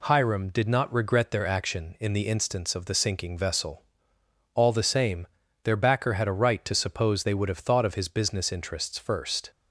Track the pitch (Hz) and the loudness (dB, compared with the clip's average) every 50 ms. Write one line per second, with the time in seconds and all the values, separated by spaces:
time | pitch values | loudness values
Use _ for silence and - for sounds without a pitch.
0 | - - 147 143 131 113 107 98 95 95 - 120 107 107 120 123 139 - 117 120 | 4 4 4 4 4 2 0 0 -2 -2 0 0 0 2 2 2 0 2 0 -2
1 | 110 101 123 120 117 _ - 104 98 90 95 92 - - - 92 80 82 85 _ | 0 4 2 2 2 _ -2 -2 0 0 0 -2 -2 -4 -6 -6 -8 -8 -10 _
2 | 110 107 101 101 101 104 110 107 - - - 95 87 - - 90 87 - 98 - | -4 -2 0 0 0 0 0 -2 -2 -2 -4 -4 -4 -4 -4 -4 -4 -2 -2 0
3 | - 113 98 - - 87 87 85 98 95 - - - 80 71 - _ _ _ _ | 0 0 -2 -2 -6 -8 -4 -2 -2 0 0 -2 -4 -6 -10 -12 _ _ _ _
4 | _ _ _ _ _ _ _ _ _ _ _ - 120 120 110 113 104 - - 135 | _ _ _ _ _ _ _ _ _ _ _ 4 4 4 4 2 0 2 2 2
5 | 127 110 92 85 90 _ _ _ _ _ _ _ _ 113 110 104 113 127 135 - | 0 0 -2 -4 -8 _ _ _ _ _ _ _ _ 0 0 4 4 4 4 4
6 | - 123 104 92 110 101 95 95 117 123 113 92 _ - 101 - - - - - | 2 -2 0 0 0 0 2 2 2 2 2 0 _ -2 -2 -2 -2 -4 -2 0
7 | 117 107 104 98 - 104 101 98 101 95 92 - - - 123 123 117 101 - 104 | 2 2 2 2 0 0 0 0 0 -2 -2 -4 0 2 2 4 4 2 0 -2
8 | 92 - _ 110 107 101 - 95 87 - 95 87 - - 85 80 - - - - | -6 -2 _ -2 -2 0 -2 -2 -4 -4 -4 -6 -8 -8 -8 -8 -8 -8 -8 -10
9 | - - 107 82 - - - - - - _ _ _ _ | -4 -4 -4 -4 -4 -6 -6 -6 -8 -10 _ _ _ _